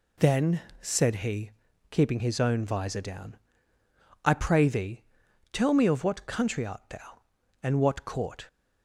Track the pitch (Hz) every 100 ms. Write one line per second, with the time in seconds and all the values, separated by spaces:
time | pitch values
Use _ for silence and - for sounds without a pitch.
0 | _ _ 147 135 160 170 - - - -
1 | 127 107 113 104 107 _ _ _ _ -
2 | 147 117 120 113 120 117 107 104 95 101
3 | 95 95 101 104 _ _ _ _ _ _
4 | _ - 143 151 - 165 147 120 95 117
5 | _ _ _ _ _ - 262 285 220 139
6 | 180 196 - - 240 - 107 95 _ -
7 | - - _ _ _ _ 131 139 139 135
8 | - 143 - - - _ _ _